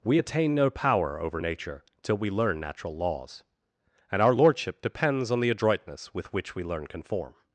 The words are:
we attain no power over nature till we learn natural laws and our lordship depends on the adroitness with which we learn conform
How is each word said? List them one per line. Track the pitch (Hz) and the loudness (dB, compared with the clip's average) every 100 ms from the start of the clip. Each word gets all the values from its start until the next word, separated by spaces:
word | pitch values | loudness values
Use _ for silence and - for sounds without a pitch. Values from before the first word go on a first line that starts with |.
we | 110 156 | 2 2
attain | - 156 160 | 2 0 0
no | 147 139 | 4 2
power | - 139 110 76 76 | 2 2 2 2 -2
over | 82 80 | -4 -2
nature | 85 82 - 69 _ _ | -4 -4 -8 -12 _ _
till | - 104 | -4 -2
we | 104 | 0
learn | 98 113 80 | 0 0 -2
natural | 76 - 87 | -6 -8 -10
laws | 80 87 73 65 - _ _ _ _ _ _ _ | -4 -4 -4 -10 -20 _ _ _ _ _ _ _
and | 98 | 4
our | 110 | 4
lordship | 120 156 135 - - | 8 6 4 -6 -6
depends | 110 - 156 135 117 | -6 -2 0 0 0
on | 120 | 0
the | 120 | 0
adroitness | 110 110 101 - - - | 2 2 2 -4 -16 -10
with | 90 - | -10 -6
which | 98 - | -6 -6
we | 95 | -8
learn | 85 82 73 | -4 -6 -6
conform | 85 - 101 67 _ _ | -12 -6 -6 -6 _ _